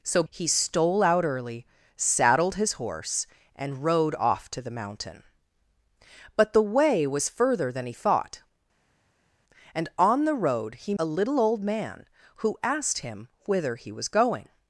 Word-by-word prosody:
So 175 Hz, -2 st, +2 dB
he 175 Hz, -2 st, -8 dB
stole 175 Hz, +5 st, +3 dB
out 170 Hz, 0 st, +4 dB
early, 125 Hz, -4 st, -5 dB, 0.3 s
saddled 170 Hz, +10 st, +4 dB
his 215 Hz, +1 st, +1 dB
horse, 80 Hz, -, -4 dB, 0.3 s
and 140 Hz, 0 st, -8 dB
rode 160 Hz, -1 st, +2 dB
off -, -, -1 dB
to 130 Hz, -, -7 dB
the 120 Hz, -2 st, -11 dB
mountain. 105 Hz, -3 st, -10 dB, 1.1 s
But 215 Hz, 0 st, +4 dB
the 220 Hz, -, +7 dB
way 235 Hz, -, +3 dB
was 145 Hz, +1 st, 0 dB
further 240 Hz, -, 0 dB
than 130 Hz, -1 st, -7 dB
he 120 Hz, -, -8 dB
thought, -, -, -1 dB, 1.3 s
and 160 Hz, -1 st, -4 dB
on 235 Hz, +11 st, +5 dB
the 310 Hz, 0 st, +2 dB
road 115 Hz, -, -2 dB
he 205 Hz, +11 st, -6 dB
a 160 Hz, -, -1 dB
little 200 Hz, -, -1 dB
old 220 Hz, -2 st, +2 dB
man 210 Hz, +1 st, -5 dB, 0.3 s
who 220 Hz, -2 st, -2 dB
asked 290 Hz, -1 st, 0 dB
him 115 Hz, -2 st, -12 dB, 0.2 s
whither 185 Hz, -, -1 dB
he 105 Hz, -, -15 dB
was 110 Hz, +2 st, -5 dB
going. 230 Hz, +3 st, +1 dB
165 Hz, 155 wpm, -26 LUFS, -, 1.3 s, the